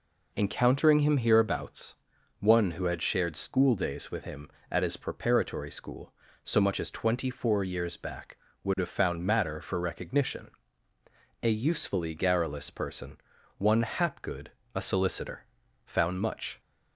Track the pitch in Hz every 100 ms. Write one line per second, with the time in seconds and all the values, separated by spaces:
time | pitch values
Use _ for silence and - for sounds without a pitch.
0 | _ _ _ - 101 - 123 135 156 151
1 | 147 143 117 110 107 71 - - - -
2 | _ _ _ _ 104 113 98 82 90 85
3 | - 95 87 80 - 131 135 101 80 71
4 | - 85 - 71 71 _ _ 90 90 -
5 | - - 117 120 92 76 73 - - 67
6 | - _ - _ - 110 98 98 85 -
7 | 113 117 127 - 120 104 95 87 87 -
8 | 78 73 - - _ _ 95 95 90 -
9 | 92 85 92 110 82 76 - 90 87 -
10 | 90 135 135 - 92 _ _ _ _ _
11 | _ _ _ _ 117 107 131 170 - 95
12 | 82 82 90 90 82 71 - - 73 -
13 | - - _ _ _ _ 101 110 117 -
14 | 175 - - 71 - _ _ 95 - 95
15 | 95 - - - _ _ _ _ _ -
16 | 85 92 104 - - - _ _ _